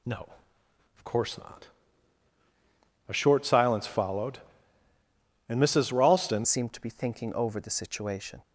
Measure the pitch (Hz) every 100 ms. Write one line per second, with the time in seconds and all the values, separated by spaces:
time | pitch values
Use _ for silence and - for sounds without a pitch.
0 | 123 101 - - _ _ _ _ _ _
1 | - 117 107 - - 101 - _ _ _
2 | _ _ _ _ _ _ _ _ _ _
3 | - - 143 143 - 123 123 107 - -
4 | 95 98 120 123 - _ _ _ _ _
5 | _ _ _ _ - 117 143 156 123 127
6 | 139 180 - 107 117 - 120 - 117 -
7 | 123 113 113 - 117 104 101 - 110 -
8 | 104 98 - - _